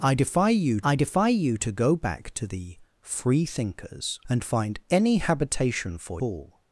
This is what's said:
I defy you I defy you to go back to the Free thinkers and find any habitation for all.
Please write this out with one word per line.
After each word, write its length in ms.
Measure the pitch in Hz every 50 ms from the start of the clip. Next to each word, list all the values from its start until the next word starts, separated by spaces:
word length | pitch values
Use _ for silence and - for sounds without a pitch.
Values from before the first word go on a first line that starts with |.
| -
I 120 | 135 135
defy 340 | 127 139 - - 170 196 214
you 300 | 233 214 170 135 110 104 -
I 120 | 143 143
defy 320 | 131 147 - - 180 208 240
you 280 | 247 214 165 131 113
to 140 | 110 - 117
go 240 | 101 - 117 131 170
back 380 | 165 - 101 80 - - - -
to 100 | - 110
the 340 | 95 95 95 90 87 87 - - _ _ _
Free 460 | _ - - - - 123 131 151 170
thinkers 760 | - - - 110 101 90 - - - - - - - - - _
and 160 | - 127 120 -
find 360 | - 127 113 107 107 107 - _ _
any 280 | 170 185 220 233 240
habitation 800 | 190 - - 165 143 147 135 - - 131 127 113 - - 95 85
for 240 | 82 - - 90 85 131
all. 340 | 117 95 78 67 - _ _ _ _